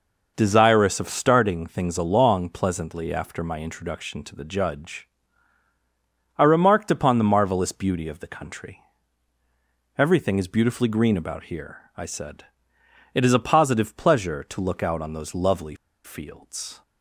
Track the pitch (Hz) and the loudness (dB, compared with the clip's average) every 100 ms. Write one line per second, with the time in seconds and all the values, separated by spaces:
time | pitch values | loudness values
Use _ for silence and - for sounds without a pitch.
0 | _ _ _ - 107 110 113 110 101 - | _ _ _ 0 4 6 6 6 4 0
1 | 98 - - 123 107 85 82 - 87 85 | -8 -2 2 4 2 -4 -6 -4 -4 -4
2 | 85 107 131 95 90 - 92 87 80 85 | 0 2 4 2 -2 -4 -4 -4 -8 -8
3 | 82 80 80 - 85 80 80 - 85 80 | -6 -6 -8 -8 -8 -8 -10 -10 -10 -10
4 | - 78 71 - 78 98 90 73 80 - | -12 -12 -14 -16 -8 -2 -2 -4 -14 -18
5 | _ _ _ _ _ _ _ _ _ _ | _ _ _ _ _ _ _ _ _ _
6 | _ _ _ - 147 165 185 208 - 156 | _ _ _ 2 4 6 4 4 0 0
7 | 143 120 107 104 98 92 90 - 95 87 | 2 4 4 4 2 0 -2 -2 -4 -4
8 | 80 78 - - - - - 101 _ _ | -6 -12 -16 -16 -16 -16 -18 -20 _ _
9 | _ _ _ _ _ _ _ _ _ - | _ _ _ _ _ _ _ _ _ -2
10 | 147 180 - 98 92 110 117 - 120 110 | 2 2 2 -2 0 0 0 0 -2 2
11 | 117 98 80 73 - 82 71 - _ - | 2 0 -4 -12 -10 -12 -12 -20 _ -14
12 | 85 - 73 73 - _ _ _ _ _ | -12 -10 -12 -16 -20 _ _ _ _ _
13 | _ - 123 123 - 160 143 113 104 - | _ 0 4 4 4 4 4 0 -2 0
14 | 175 139 92 73 - - 92 90 90 82 | 2 2 0 -8 -10 -6 -6 -4 -4 -4
15 | 78 78 78 90 92 95 78 73 _ _ | -6 -10 -8 -2 0 0 -4 -16 _ _
16 | - - 76 - _ - - - _ _ | -18 -16 -16 -18 _ -14 -14 -16 _ _